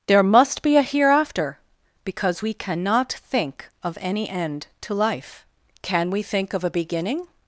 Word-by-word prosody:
There 200 0 +7
must 240 +8 +5
be 295 -1 +5
a - - +8
Hereafter 285 +2 +2 0.5
because 190 -1 -3
we 220 +1 -2
cannot 200 +7 -1 0.2
think 165 - -3
of 175 0 -5
any 205 +3 -3
end 160 -6 -5
to 210 - -6
life. 215 +2 -3 0.4
Can 175 -1 -1
we 205 +2 -1
think 195 -1 -3
of 190 -2 -3
a 180 - -1
beginning? 180 - -3
200 Hz, 160 wpm, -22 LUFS, 180-245 Hz, 0.5 s, a